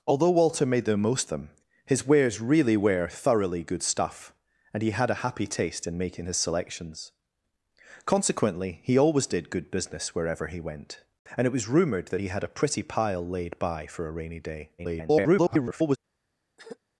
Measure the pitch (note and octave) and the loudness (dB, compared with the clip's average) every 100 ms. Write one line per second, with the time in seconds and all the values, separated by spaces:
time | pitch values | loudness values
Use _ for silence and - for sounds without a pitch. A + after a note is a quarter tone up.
0 | - C3+ E3+ F3 E3 - C3+ B2 A2 G#2 | 0 4 4 6 4 4 2 2 2 2
1 | G#2 B2+ - D2+ D2+ _ _ _ - C3+ | 2 0 -2 -6 -8 _ _ _ -2 0
2 | B2+ D3 B2+ G2+ A2+ D#3+ B2 G#2+ G#2 F#2 | 6 6 4 0 2 4 6 4 4 2
3 | E2+ - C#3 A2+ F#2+ F2 D#2+ F2 - - | 0 0 2 2 2 -2 -4 -4 -2 -2
4 | E2+ - - _ _ _ _ G#2 A2 G#2 | -4 -6 -20 _ _ _ _ -2 -2 0
5 | B2 G2+ B2+ - G2 - F2 - F2 F2 | 0 0 -4 -4 -4 -2 -4 -4 -8 -4
6 | F#2 - F2 F2 - E2+ - - E2 D#2+ | -6 -6 -6 -4 -2 -2 -4 -12 -14 -14
7 | - _ _ _ _ _ _ _ - - | -18 _ _ _ _ _ _ _ -20 -12
8 | - G3 G3 - A2 F2 F#2+ E2+ - B2+ | 0 2 2 0 0 0 -6 -6 2 4
9 | D3 C#3+ - F#2 D#2 F#2 D2+ F#2+ - D#2+ | 6 4 0 -4 -2 -6 -4 -6 -6 -8
10 | - F2 E2 E2 D#2 E2+ D#2+ D2+ - - | -8 -4 -4 -4 -6 -8 -10 -12 -14 -20
11 | _ _ - - B2 B2+ G#2 D3 F3+ F#2+ | _ _ -10 0 0 0 2 2 2 -2
12 | - F#2 G2 G2 - - D3 - G2 - | -2 -4 -4 -4 -6 -2 -2 0 -2 -2
13 | A2 F#2 F2 F2+ F2 - F#2 D#2+ D#2 - | 0 -2 -4 -4 -6 -4 -4 -4 -8 -8
14 | D#2+ E2 D#2+ E2 D#2+ D#2 D2 - F2 E2 | -8 -6 -8 -10 -10 -10 -14 -10 -6 -6
15 | D#2+ D3+ G2+ F#3 E3+ D#3+ A#2+ - D#3+ C3+ | 0 2 4 4 4 0 -2 -2 0 0
16 | _ _ _ _ _ _ A4+ A#4 _ | _ _ _ _ _ _ -20 -20 _